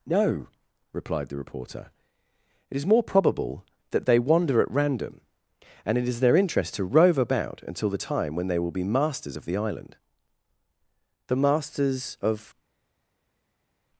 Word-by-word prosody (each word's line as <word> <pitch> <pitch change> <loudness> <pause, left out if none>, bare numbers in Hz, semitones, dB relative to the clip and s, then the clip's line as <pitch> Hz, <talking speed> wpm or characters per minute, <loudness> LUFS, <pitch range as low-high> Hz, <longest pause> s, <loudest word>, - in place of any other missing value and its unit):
"No," - - +1 0.5
replied 75 -4 -5
the 70 - -8
reporter, 65 -2 -11 0.8
"it 135 - -3
is 140 - -4
more 220 +5 +5
probable 195 -2 +1 0.3
that - - -1
they 120 -1 +6
wander 150 -1 +3
at - - -2
random, 145 -2 -1 0.6
and 110 +4 +1
it 125 0 -1
is 125 0 -3
their 125 +4 +6
interest 190 -3 +1
to 100 - -2
rove 160 - +6
about 125 -3 -1
until - - -3
the - - -3
time 75 +1 -3
when 90 +1 -3
they 85 -2 0
will 85 0 -2
be 90 -1 -3
masters 130 - -1
of - - -11
the 85 +3 -2
island!" 105 0 -5 1.3
"The 125 - 0
masters 140 -2 0
of 110 0 -3
125 Hz, 150 wpm, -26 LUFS, 95-145 Hz, 1.3 s, they